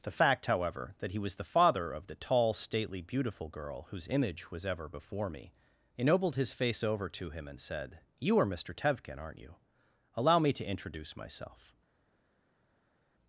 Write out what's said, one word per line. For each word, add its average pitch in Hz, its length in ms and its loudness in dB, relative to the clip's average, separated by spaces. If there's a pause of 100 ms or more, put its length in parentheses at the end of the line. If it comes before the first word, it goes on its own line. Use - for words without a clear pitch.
The - 80 -4
fact, 139 360 4
however, 87 500 0
that 101 140 -4
he 104 80 -2
was 98 160 -2
the - 80 -8
father 110 500 4
of 78 140 -8
the 76 80 -10
tall, 117 380 4
stately, 98 480 -4
beautiful 104 480 -4
girl 73 340 -8
whose - 240 -10
image 117 440 -2
was 87 140 -6
ever 85 220 -2
before 95 420 -6
me 67 240 -12 (440)
ennobled 160 380 4
his 127 180 2
face 120 300 0
over 107 260 0
to 85 200 -6
him 76 180 -8
and 71 120 -10
said: 71 400 -6 (180)
"You 202 220 4
are 147 60 6
Mister 87 280 -4
Tevkin, 123 460 -2
aren't 78 180 -8
you? - 200 -18 (580)
Allow 156 240 6
me 147 140 4
to - 120 -4
introduce 92 500 -6
myself. - 600 -8 (1500)